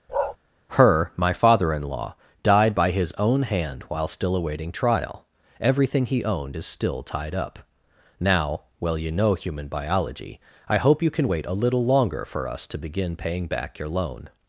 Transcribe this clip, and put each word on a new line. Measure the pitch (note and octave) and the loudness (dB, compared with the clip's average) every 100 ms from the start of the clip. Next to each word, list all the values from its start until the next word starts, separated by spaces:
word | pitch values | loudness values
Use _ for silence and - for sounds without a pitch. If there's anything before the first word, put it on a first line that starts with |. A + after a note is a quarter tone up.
| _ - - - _ _ _ | _ -4 -4 -8 _ _ _
Her | - B2 D#2+ E2 - | 6 6 6 0 0
my | F2+ | 0
father | E2+ A#2 A2+ E2+ | 4 4 4 2
in | D2+ | -2
law, | D2 C2 G#1+ - _ _ | -4 -6 -8 -12 _ _
died | G#2+ G2+ A2 G2+ | 4 6 4 2
by | F2 | 0
his | F#2 F2 - | 0 -2 0
own | G#2+ C3+ | 0 2
hand | C3+ G2 D#2 C2+ - | 0 -2 -2 -8 -8
while | D#2 D#2+ | -4 -4
still | - F#2 | -2 0
awaiting | F#2 D#2+ D2+ D#2+ | 0 -2 -4 -8
trial... | - A#2+ G#2+ - - _ _ _ _ | -2 0 0 -2 -10 _ _ _ _
Everything | B2 C3+ C3+ C3+ B2 | 0 4 2 2 0
he | B2+ | 0
owned | A2 F2 C#2 | 0 -2 -4
is | E2 - | -4 -4
still | - G2+ C2 | -2 -2 -2
tied | - D2+ D2+ | -6 -6 -4
up... | E2+ - - - _ _ _ _ _ | -4 -6 -8 -20 _ _ _ _ _
Now, | F#2+ F2+ D2+ D2+ _ _ | 2 2 2 -4 _ _
well | E2+ D#2+ | -2 -2
you | D#2+ | -2
know | E2 G#2+ | 2 2
human | F#2 F2+ D2 C#2+ | 2 -2 -8 -6
biology... | C#2+ C#2+ F#2+ D#2 - G1+ - _ _ - | -6 0 0 0 -6 -14 -16 _ _ -2
I | G#2 | 2
hope | B2 D3+ | 4 4
you | E3 | 2
can | - C3 | 0 0
wait | E2 | 0
a | - | -2
little | G2 A#2+ B2 | 0 2 2
longer | A#2+ C3+ A2 B1 | 4 4 2 -2
for | G#1 - B1+ | -6 -6 -4
us | B1 | -6
to | - E2+ | -6 -8
begin | D#2 F#2 F2+ | -6 -4 -4
paying | E2 E2+ F2+ | -4 -4 -4
back | F2 A#1+ C#2 - | -2 -4 -6 -8
your | D2+ | -4
loan..." | F2+ E2 A#1 - _ | -2 -4 -8 -16 _